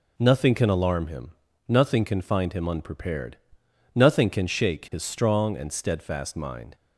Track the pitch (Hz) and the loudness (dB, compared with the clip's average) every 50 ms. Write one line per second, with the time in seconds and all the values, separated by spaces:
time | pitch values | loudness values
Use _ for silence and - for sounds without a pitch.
0 | _ _ _ _ 120 123 113 - - 131 117 - 123 104 95 90 90 90 90 85 | _ _ _ _ 4 4 4 6 4 2 4 4 2 2 2 2 2 0 0 -2
1 | 80 76 78 65 60 85 - _ _ _ _ _ _ - 120 123 139 - - 117 | -4 -6 -8 -12 -14 -16 -20 _ _ _ _ _ _ 2 4 4 4 4 2 0
2 | 104 - 104 95 90 - 107 95 92 87 - 92 85 85 85 80 - - 80 - | 0 0 -2 -4 -2 -2 -2 -2 -2 -2 -4 -4 -4 -4 -4 -6 -6 -10 -14 -10
3 | - 90 82 71 62 58 - _ _ _ - _ _ _ _ _ _ _ _ 120 | -6 -6 -6 -6 -8 -10 -14 _ _ _ -20 _ _ _ _ _ _ _ _ 6
4 | 127 147 - - 123 95 - 107 92 87 - - 117 95 80 73 - - - 82 | 6 6 6 4 0 2 0 -2 -2 -2 -2 0 0 -2 -2 -4 -10 -12 -10 -10
5 | - - - - 120 110 104 104 107 110 98 64 71 76 - - - 101 82 80 | -10 -10 -4 0 0 2 2 2 0 -2 -4 -6 -8 -8 -8 -6 -4 -4 -4 -4
6 | - - 80 71 69 - - 85 76 67 62 58 58 - - _ _ _ _ | -6 -8 -8 -8 -8 -8 -10 -10 -10 -10 -10 -12 -16 -18 -20 _ _ _ _